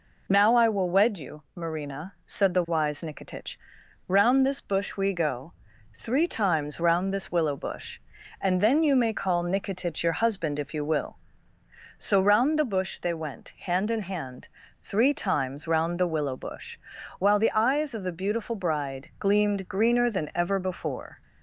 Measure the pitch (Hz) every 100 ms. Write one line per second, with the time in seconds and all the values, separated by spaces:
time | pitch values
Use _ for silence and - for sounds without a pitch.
0 | _ _ - 196 208 240 226 202 180 185
1 | 226 190 127 151 _ - 165 160 143 139
2 | 185 - - - 196 180 165 160 151 147
3 | 160 - 135 - - - - - - _
4 | - 190 220 269 269 277 - 196 196 -
5 | 196 170 156 123 151 - - - - -
6 | - 262 339 - 196 160 147 151 170 170
7 | 190 196 - 175 160 139 120 - - -
8 | - - - - 190 185 208 294 311 269
9 | 233 214 190 175 175 190 - 190 175 -
10 | 170 151 233 202 156 147 143 151 147 151
11 | 101 - - - _ _ _ - - -
12 | - 196 190 208 277 311 262 190 185 -
13 | 175 165 156 95 - - - 180 214 226
14 | 180 185 131 127 - - - _ - 196
15 | 269 277 208 156 131 143 160 160 170 175
16 | 180 160 143 131 - - - - - -
17 | - - 196 208 220 214 233 285 302 220
18 | 185 170 196 214 - 220 180 151 139 135
19 | - - 196 208 208 202 185 190 226 240
20 | 240 196 151 - 175 196 185 175 165 123
21 | - - _ -